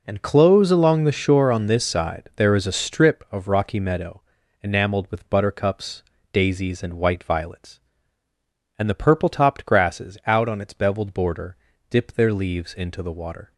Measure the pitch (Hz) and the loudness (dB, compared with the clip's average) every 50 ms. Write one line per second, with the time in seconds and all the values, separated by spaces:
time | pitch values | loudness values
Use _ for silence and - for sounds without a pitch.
0 | _ - 107 101 - - - 143 156 175 196 208 202 175 185 175 165 160 160 160 | _ -12 -12 -10 -8 2 4 6 8 8 6 6 6 4 4 4 4 4 4 4
1 | 156 151 139 - - - 143 139 139 131 117 113 107 104 113 117 - - - 85 | 2 0 -2 -2 2 2 4 4 4 2 0 0 0 0 0 0 0 -2 -2 -4
2 | 82 82 90 - _ - _ - 107 104 104 101 95 98 90 - - - - - | -4 -4 -8 -12 _ -20 _ 0 2 4 4 2 0 -2 -6 -6 -8 -8 0 4
3 | 160 160 - _ - _ - 101 95 98 98 98 101 - - 104 95 92 90 87 | 4 4 4 _ -12 _ -12 -10 -2 0 0 0 0 -2 -6 -4 -4 -4 -4 -4
4 | 87 87 90 - _ _ _ _ _ _ _ _ - 101 101 101 101 104 101 101 | -6 -10 -14 -18 _ _ _ _ _ _ _ _ -6 -2 0 0 0 0 0 -2
5 | 95 _ - - - _ - 98 98 101 - - - 98 95 _ - - - - | -4 _ -12 -14 -6 _ 0 2 2 0 -4 -2 -4 -4 -4 _ -12 -16 -16 -16
6 | _ _ _ _ _ _ - 101 95 95 92 90 95 92 87 - - 87 85 85 | _ _ _ _ _ _ 0 0 2 2 0 -2 -4 -6 -6 -6 -8 -10 -6 0
7 | 87 87 90 90 - - 85 80 80 87 - _ _ - - _ _ _ _ _ | 0 0 0 -2 -4 -4 -4 -4 -4 -8 -14 _ _ -20 -20 _ _ _ _ _
8 | _ _ _ _ _ _ _ _ _ _ _ _ _ _ _ - 110 107 98 - | _ _ _ _ _ _ _ _ _ _ _ _ _ _ _ -6 -4 -4 -4 0
9 | - 151 156 160 - 170 - - 143 - - - - - 110 98 90 87 - - | 4 2 4 4 2 -4 0 2 0 0 0 -2 -2 2 2 2 2 2 -2 -8
10 | - 95 95 - _ 113 110 113 117 117 110 101 101 - - _ 104 101 98 107 | -16 -16 -18 -8 _ 0 0 0 0 -2 -4 -8 -10 -14 -6 _ -2 -2 0 -2
11 | 107 98 - - 92 87 82 90 85 90 - _ _ _ _ _ _ _ - 120 | -8 -6 -4 -2 -2 -2 -2 -6 -10 -14 -16 _ _ _ _ _ _ _ -2 -2
12 | - - _ - 117 113 107 98 98 90 90 87 85 - - - 90 87 - - | -2 -2 _ 0 0 0 2 -2 -4 -4 -4 -6 -6 -10 -10 -8 -8 -8 -8 -8
13 | 85 87 82 82 82 82 82 - - _ _ | -10 -10 -10 -10 -10 -12 -12 -14 -18 _ _